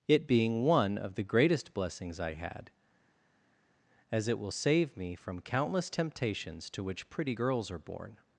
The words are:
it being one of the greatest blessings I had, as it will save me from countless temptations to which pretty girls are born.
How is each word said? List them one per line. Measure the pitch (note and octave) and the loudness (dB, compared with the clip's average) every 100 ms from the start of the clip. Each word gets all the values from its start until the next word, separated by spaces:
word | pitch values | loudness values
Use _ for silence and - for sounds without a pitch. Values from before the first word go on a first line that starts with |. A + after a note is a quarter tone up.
| - | 6
it | D3 D3 | 4 6
being | A#2+ A2+ A2+ | 4 6 2
one | C3+ E3 G2+ G2+ | 4 4 4 0
of | G2+ | -4
the | F#2+ | -6
greatest | G2 A2+ D#3+ E3+ - | 2 4 6 4 -2
blessings | - F2+ - F2+ E2+ | -4 -4 -4 -10 -6
I | E2 | -6
had, | D#2+ E2 - - _ _ _ _ _ _ _ _ _ _ _ _ _ _ | -6 -8 -10 -16 _ _ _ _ _ _ _ _ _ _ _ _ _ _
as | A2+ G#2+ | -2 0
it | G#2 | -2
will | G2+ | -4
save | - C#3+ D#3+ D3+ - | -2 2 2 2 -4
me | F2+ | -8
from | F2 - F2+ | -6 -8 -8
countless | - B2 D3+ F#3 F3 | -2 -2 0 -2 -2
temptations | - D#3+ - A#2 G2 - E2 - | -2 -2 -2 -4 -2 -8 -10 -10
to | - | -6
which | F#2+ F2+ - | -6 -6 -8
pretty | - C#3+ | -6 -4
girls | A2 B2 B2+ G2 | -2 0 0 -4
are | F2 | -8
born. | - F2 F#2+ A2 _ | -10 -12 -12 -16 _